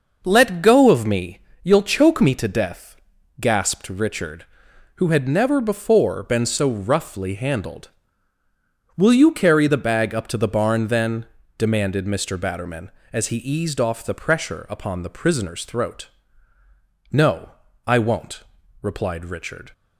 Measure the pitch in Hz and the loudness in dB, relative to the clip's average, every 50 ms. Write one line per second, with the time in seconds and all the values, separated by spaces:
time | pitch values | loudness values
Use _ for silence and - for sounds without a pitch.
0 | _ _ _ _ - 185 196 233 262 - 180 170 165 214 240 277 277 240 170 120 | _ _ _ _ -2 2 4 4 4 4 0 2 4 6 8 8 8 8 6 4
1 | 107 107 101 92 90 87 - _ _ _ - _ - 170 196 202 196 - - - | 2 0 -2 -2 -2 -6 -14 _ _ _ -20 _ 2 4 4 4 4 0 2 4
2 | 285 330 320 - 220 139 127 - - 104 92 117 101 87 90 - - - - _ | 4 4 6 4 2 2 2 0 -4 -2 -2 -2 -2 -2 -6 -14 -20 -20 -20 _
3 | _ _ _ _ _ _ _ - - 120 110 101 90 - - - - - 95 92 | _ _ _ _ _ _ _ -2 0 0 0 2 0 -2 -6 -8 -10 -12 -6 -4
4 | 110 104 - - 92 78 76 85 - _ _ _ _ - _ - - _ _ - | -4 -4 -4 -6 -10 -10 -10 -16 -20 _ _ _ _ -20 _ -20 -20 _ _ -2
5 | 185 160 165 156 131 131 143 185 240 262 294 285 233 214 202 - - - 226 208 | 0 2 2 0 0 0 0 0 2 2 0 0 0 -2 -6 -6 0 2 4 4
6 | 131 95 92 98 98 - 120 117 120 - - - 151 135 117 104 95 104 135 165 | 4 2 -2 -4 -2 -2 0 0 0 -2 -2 0 0 0 -2 -2 -2 -2 -2 -2
7 | - - - 101 95 92 98 101 127 139 143 110 85 85 73 - - _ _ _ | -2 -8 -10 -8 -6 -6 -6 -6 -4 -4 -4 -4 -6 -10 -14 -16 -20 _ _ _
8 | _ _ _ _ _ _ _ _ _ _ _ _ _ _ _ _ _ _ _ - | _ _ _ _ _ _ _ _ _ _ _ _ _ _ _ _ _ _ _ 2
9 | 180 226 247 254 294 320 311 - - 175 156 156 147 147 147 123 104 113 113 113 | 4 4 6 6 6 4 4 2 2 4 4 4 4 2 0 0 0 -2 0 0
10 | 113 104 110 110 - - - 107 113 104 - 107 107 110 113 113 113 104 120 117 | 0 -2 -4 -8 -6 -6 -2 -2 -2 0 0 0 0 2 0 0 0 0 0 -2
11 | 113 113 113 113 113 _ _ _ _ _ _ - 113 107 110 107 101 95 92 98 | 0 -2 -4 -6 -10 _ _ _ _ _ _ -4 -2 0 0 0 -2 -2 -4 -4
12 | 92 101 101 95 - - 98 90 92 92 87 87 87 87 82 82 87 92 _ _ | -4 -4 -4 -4 -4 -6 -8 -6 -6 -6 -6 -8 -12 -12 -12 -14 -16 -18 _ _
13 | _ _ - 117 107 - 117 113 - 135 143 160 165 165 143 143 123 113 117 - | _ _ -6 -6 -4 -4 -6 -6 -6 -6 -4 -4 -4 -4 -2 -2 -2 -2 -2 -6
14 | - - 101 - - - 160 160 - - 90 80 80 - 104 - - 110 92 90 | -6 -8 -8 -6 -2 -2 -2 -2 -2 -10 -12 -12 -10 -12 -14 -10 -8 -8 -8 -6
15 | 87 - - - - 165 175 127 98 82 85 - - - - 120 113 85 - - | -8 -10 -14 -2 -2 -2 0 0 -6 -8 -10 -14 -14 -8 -6 -6 -6 -6 -8 -16
16 | - _ _ _ _ _ _ _ _ _ _ _ _ _ _ _ _ _ _ _ | -20 _ _ _ _ _ _ _ _ _ _ _ _ _ _ _ _ _ _ _
17 | _ _ - 135 156 135 90 - - - _ _ _ _ _ _ _ - 123 120 | _ _ 0 2 2 2 0 -2 -10 -20 _ _ _ _ _ _ _ 0 0 2
18 | 110 113 113 90 - - - - - _ _ _ _ _ _ - - 104 95 - | 2 0 -2 -4 -6 -14 -20 -20 -20 _ _ _ _ _ _ -10 -10 -10 -6 -6
19 | 107 92 85 82 85 87 92 82 - - - 85 85 82 _ _ _ _ _ | -6 -6 -6 -8 -10 -12 -12 -12 -12 -14 -14 -14 -20 -20 _ _ _ _ _